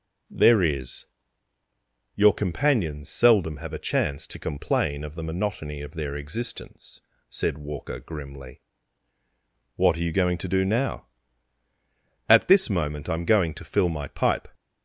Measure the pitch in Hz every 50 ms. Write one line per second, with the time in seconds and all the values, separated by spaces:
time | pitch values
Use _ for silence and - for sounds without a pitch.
0 | _ _ _ _ _ _ - - 101 117 120 107 90 80 71 67 64 - - -
1 | - _ _ _ _ _ _ _ _ _ _ _ _ _ _ _ _ _ _ _
2 | _ _ _ - 101 104 92 - 104 90 82 - 139 147 143 113 90 78 73 73
3 | 71 - - - - 120 113 101 82 82 76 65 80 78 80 78 - - - 135
4 | 113 73 71 67 - - - 82 - 87 73 71 - - 139 127 117 76 73 71
5 | 73 76 76 82 80 80 80 90 104 104 - - 80 73 76 71 73 73 80 82
6 | 76 71 71 73 73 71 78 113 120 - - - - 50 - - - - - -
7 | _ _ _ _ _ _ - - - 82 69 71 73 73 73 67 - - 64 64
8 | 65 - 80 76 69 69 69 69 67 64 65 _ _ _ _ _ _ _ _ _
9 | _ _ _ _ _ _ _ _ _ _ _ _ _ _ _ - 95 90 78 82
10 | 85 85 80 92 90 90 90 85 - 87 95 95 95 95 107 120 139 107 64 -
11 | _ _ _ _ _ _ _ _ _ _ _ _ _ _ _ _ _ _ _ _
12 | _ _ _ _ _ - 113 110 - - 185 196 - - 101 87 78 73 76 73
13 | 76 - 82 82 85 85 110 104 87 82 80 - 82 - - 104 92 87 80 76
14 | 73 71 _ - 127 120 73 - _ - - _ _ _ _ _